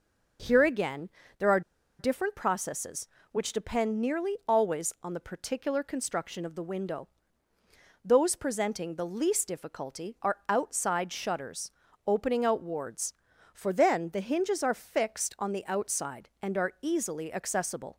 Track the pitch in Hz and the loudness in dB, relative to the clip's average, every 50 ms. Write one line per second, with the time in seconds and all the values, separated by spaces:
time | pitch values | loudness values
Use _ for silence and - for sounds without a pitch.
0 | _ _ _ _ _ _ _ _ - - 240 247 285 330 262 202 175 139 135 139 | _ _ _ _ _ _ _ _ 0 6 6 8 8 6 4 0 -2 -2 -4 -8
1 | 160 185 _ - - - _ _ 190 208 196 190 175 _ _ _ _ _ _ - | -10 -12 _ -20 -20 -20 _ _ 4 4 4 4 2 _ _ _ _ _ _ -2
2 | - 254 262 - 370 415 415 - - 208 185 175 - - 151 - - - - - | -2 -2 0 0 -2 -4 -4 -2 0 0 0 0 -4 -6 -6 -8 -8 -8 -10 -10
3 | - _ _ _ _ _ - - - - - 220 208 - 226 240 226 220 220 220 | -12 _ _ _ _ _ -6 -4 -4 -2 -4 -4 -6 -2 0 0 0 2 0 0
4 | 226 254 302 339 339 392 403 - _ - 226 220 220 180 160 151 165 - - _ | 0 0 0 0 -2 -2 -4 -4 _ 4 4 4 4 4 0 -2 -2 -6 -6 _
5 | - 175 175 170 _ - 180 - - - 262 254 - 294 277 277 285 - - 269 | -8 -8 -8 -8 _ -10 -12 -12 -6 -6 -6 -2 -2 0 0 0 -2 -2 -6 -6
6 | - - - 170 165 - - 180 170 165 160 180 170 170 190 190 196 180 160 139 | -6 -2 -4 -4 -4 -4 -8 -8 -8 -6 -6 -8 -8 -6 -4 -4 -4 -4 -6 -8
7 | - _ _ _ _ _ _ _ _ _ _ _ _ _ _ _ - - _ _ | -8 _ _ _ _ _ _ _ _ _ _ _ _ _ _ _ -20 -20 _ _
8 | _ 190 240 262 311 359 - - - 277 226 214 208 208 220 - 170 170 165 165 | _ 6 8 8 8 6 0 0 -2 -2 0 0 0 0 0 -4 -6 -6 -4 -4
9 | 175 170 185 226 294 349 427 - - - 175 - - 160 - - 143 135 - - | -6 -4 -2 0 0 2 2 2 0 -2 -6 -8 -8 -14 -10 -8 -10 -10 -8 -10
10 | 165 208 240 _ - 202 202 - _ - 202 240 - - - - - 202 175 175 | -10 -10 -10 _ 0 0 0 0 _ 2 2 2 2 0 -4 -2 0 2 2 2
11 | 185 180 - - - 208 180 151 139 123 - - - - _ _ _ _ _ _ | 0 -2 -6 -6 -4 -4 -4 -4 -4 -10 -8 -10 -10 -10 _ _ _ _ _ _
12 | _ - 202 214 - 262 247 240 240 226 226 - 175 170 165 151 139 120 113 - | _ 2 2 2 2 2 2 4 4 2 2 2 0 -4 -4 -4 -4 -6 -6 -6
13 | - - _ _ _ _ _ _ - - _ - - 202 185 190 320 381 262 170 | -6 -6 _ _ _ _ _ _ -20 -20 _ -4 -2 0 4 6 6 6 6 2
14 | 165 170 - 202 190 233 277 339 381 392 403 - 294 254 233 - - - - 294 | -2 -2 -4 -6 -2 0 0 0 2 0 0 0 0 0 0 -2 -6 -2 0 0
15 | 226 220 - - - - - - 202 202 196 196 - - 190 202 208 - - - | 0 0 -2 -6 -6 -6 -4 -4 -4 -2 -2 -4 -4 -2 -4 -4 -2 -2 -4 -4
16 | 147 139 131 117 - - _ _ - 196 196 196 180 185 - _ - 311 339 330 | -4 -6 -8 -12 -18 -20 _ _ -6 -2 0 0 0 -2 -2 _ -4 -2 0 0
17 | 220 - 156 151 160 160 - 185 - - - 190 180 - - 143 - 139 - | 0 -2 -4 -4 -6 -4 -6 -6 -6 0 -2 0 0 -2 -6 -8 -10 -12 -12